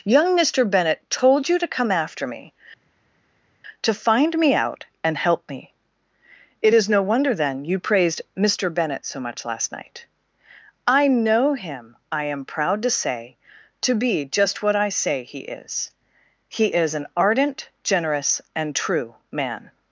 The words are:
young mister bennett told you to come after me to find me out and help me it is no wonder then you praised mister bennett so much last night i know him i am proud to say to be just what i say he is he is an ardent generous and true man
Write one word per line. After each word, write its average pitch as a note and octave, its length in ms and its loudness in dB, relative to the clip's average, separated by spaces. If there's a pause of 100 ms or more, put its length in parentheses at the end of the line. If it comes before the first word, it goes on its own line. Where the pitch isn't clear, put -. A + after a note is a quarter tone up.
young D4+ 300 4
mister D#4 320 2
bennett F3+ 460 0
told C4+ 360 4
you F4 120 2
to E4+ 80 -2
come A#3+ 240 -2
after D#3+ 340 -4
me A#2+ 300 -12 (1300)
to G#3+ 100 2
find C#4+ 440 2
me D4+ 160 4
out A#2 300 -2 (180)
and D#3+ 160 0
help F3 300 0
me - 260 -14 (880)
it G#3+ 140 6
is G#3 160 4
no G3+ 140 4
wonder A#3+ 320 2
then C#3 280 -2
you F3+ 140 -2
praised F3+ 440 0 (120)
mister G3 360 0
bennett D#3+ 360 -4
so C#3 140 -10
much B2 260 -10
last A2+ 240 -6
night - 340 -16 (840)
i C#4 180 4
know B3 480 2
him C#3 420 -10 (160)
i D3+ 120 -4
am C#3+ 200 -4
proud F3 380 -2
to A#3 80 0
say B2 480 -6 (440)
to B3+ 120 0
be G#3 300 0
just G3+ 400 -2
what G#3 120 2
i G#3 140 0
say D3 320 -2
he C3+ 200 -12
is - 500 -10 (560)
he A3 260 0
is D#3+ 220 0
an D3 100 -4 (100)
ardent A3 540 0 (140)
generous D#3 580 -2 (140)
and D#3 200 -4
true C3+ 400 -2 (160)
man B2+ 400 -6 (220)